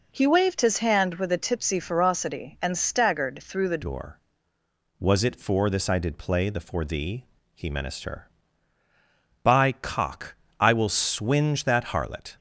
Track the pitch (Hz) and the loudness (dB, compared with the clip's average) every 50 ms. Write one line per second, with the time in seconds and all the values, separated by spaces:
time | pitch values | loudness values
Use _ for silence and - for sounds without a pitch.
0 | _ _ _ - 269 277 311 359 370 370 349 - - 226 196 - 226 233 214 196 | _ _ _ 2 4 4 6 4 4 2 2 2 2 2 2 2 2 2 4 4
1 | 190 185 170 170 190 175 180 175 - - 247 233 - - 196 175 - - 170 170 | 2 0 0 -4 -2 -2 -2 -2 0 -4 -4 -2 -2 -2 -2 -2 -4 -2 0 2
2 | 180 185 180 - - 151 143 123 110 143 - - 180 180 180 170 - - - 247 | 4 2 2 0 -4 -6 -6 -6 -10 -14 -8 -6 -4 -4 -2 -2 -4 -2 0 2
3 | 240 208 170 151 139 127 139 - - - - 190 190 185 170 156 - 85 65 64 | 2 2 2 0 -4 -4 -6 -10 -16 -8 -4 -2 -2 0 -2 -2 -4 -6 -6 -6
4 | - - - _ _ _ _ _ _ _ _ _ _ _ _ _ _ _ _ _ | -8 -12 -16 _ _ _ _ _ _ _ _ _ _ _ _ _ _ _ _ _
5 | 92 92 101 95 107 127 - - - - 98 95 101 104 95 98 - - 95 90 | 2 2 2 4 2 -2 -2 -4 -4 0 2 2 2 2 0 0 0 0 0 0
6 | 85 82 73 - - - 92 90 92 104 104 85 - - - 87 78 71 80 73 | 0 -2 -6 -6 -4 -2 0 0 0 0 -4 -6 -10 -4 -4 -4 -2 -2 -4 -4
7 | 73 85 107 127 - _ _ _ _ _ _ - - 80 71 71 67 67 - - | -4 -4 -6 -8 -12 _ _ _ _ _ _ -8 -8 -6 -4 -4 -6 -6 -10 -8
8 | - - - - - _ _ _ _ _ _ _ _ _ _ _ _ _ _ _ | -10 -10 -10 -10 -14 _ _ _ _ _ _ _ _ _ _ _ _ _ _ _
9 | _ _ _ _ _ _ _ _ _ 120 123 135 135 135 127 _ - - - - | _ _ _ _ _ _ _ _ _ 4 6 6 4 2 0 _ -10 -6 -4 -4
10 | 95 67 - - - - - _ _ _ _ _ 104 110 117 113 110 101 - - | -4 -4 -6 -12 -16 -18 -18 _ _ _ _ _ 4 4 4 4 2 0 0 -2
11 | - - - - 107 110 139 147 147 151 147 135 - 135 120 120 117 - - 85 | -2 -4 -4 -4 0 2 2 2 2 2 0 -2 0 0 0 0 0 -2 -4 -4
12 | 64 52 - - _ - - _ | -4 -4 -8 -12 _ -18 -20 _